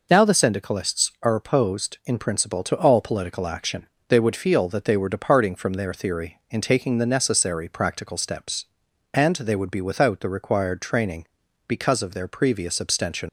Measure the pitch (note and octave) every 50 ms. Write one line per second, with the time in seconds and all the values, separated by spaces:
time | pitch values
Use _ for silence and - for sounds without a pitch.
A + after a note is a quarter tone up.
0 | _ _ F3 G3 A3 G#3 F#3 - - B2 G2+ G2 - - G#2+ G2 - - - -
1 | - - _ _ - A#2 A2+ G#2+ _ - - C#3 A#2+ F#2+ F#2+ G#2 - - - _
2 | _ - B2 A2 - A#2+ G#2 - - G#2 F2+ F2+ F#2 - - - - D3 B2+ G#2+
3 | - - A#2 G2+ F#2 F2+ - - F#2 E2 E2 F2 - - - F2+ - _ _ _
4 | _ _ B2+ A#2 A2+ A#2 G#2+ - - F#3 F3+ C3 F#2 F2+ G2+ G#2 - - G#2+ G2+
5 | F#2+ F#2+ G#2+ G2+ - - D3 C3 A2 F#2+ F2+ - - F#2+ F#2 F#2+ G2+ F#2 F2+ -
6 | - G2 F2 E2 E2 E2 - _ _ _ - A2 G#2 - C3 B2+ - C3+ B2 A#2
7 | A#2 A#2 B2+ C3+ - - G#2+ - - F#2+ F2 E2 E2 E2 - - G#2 F2+ - -
8 | G#2 - F2+ - - - F2+ - _ - - - - _ _ _ _ _ _ _
9 | _ _ - C#3 C#3+ E3 F3+ - B2+ A2 G#2+ G2 G2 F2+ - G2 F2+ F#2+ F#2+ -
10 | C#3+ B2 G2 - - F#2+ F#2+ G2 - - A2 G2+ G2 F#2 F#2 F2+ - - - A#2+
11 | A2+ F#2+ E2 E2 E2 _ _ _ _ _ _ _ _ - A#2+ - - - C3 A2+
12 | A2 F2+ F2+ F#2+ F#2 F2+ - - D3 C3 A2+ G2 F2 E2+ - - F2+ - - -
13 | G#2+ F2 D#2+ - - -